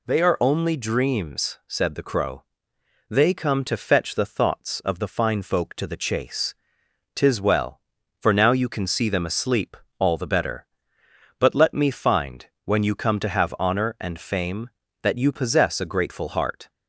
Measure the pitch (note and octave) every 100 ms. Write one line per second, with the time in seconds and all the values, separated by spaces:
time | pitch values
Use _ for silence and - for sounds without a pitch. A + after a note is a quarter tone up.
0 | - D3 F3 - C3 D#3 E3 D#3 A2 A#2
1 | C3+ B2 D#2+ C2+ - - _ - F2 D2+
2 | - F#2 C#2 C2 _ _ _ _ _ _
3 | _ A2+ D#3+ F3+ D#3 C3+ C3 A2 - C#3
4 | - - G2+ - A2 D#2 - - - F2+
5 | G2+ - A2+ G#2+ F#2 F#2 E2+ - F2 E2
6 | - F2 B1+ - - - _ _ _ _
7 | _ - C#3 A2+ G2+ E2 B1+ - _ _
8 | _ _ A2 G2+ A2 C3 B2+ - F#2+ -
9 | A2+ F#2 E2+ - B2+ A#2+ - - _ _
10 | F#2+ E2 D2+ F#2 C#2+ A#1+ _ _ _ _
11 | _ _ _ _ C3 C3+ D#3 C3+ C#3+ -
12 | B2 G2 C#2 A#1+ - _ - G#2+ G#2 G2+
13 | A#2 G#2+ G2+ G2 E2+ - F#2 F#2+ A2+ -
14 | F2+ E2 - F#2+ F2 G2+ A#2+ _ _ _
15 | G#2 A#2 C#3 - A#2+ D3+ G2 - F2 F#2+
16 | F2 - D#2 F#2 C#2 - - _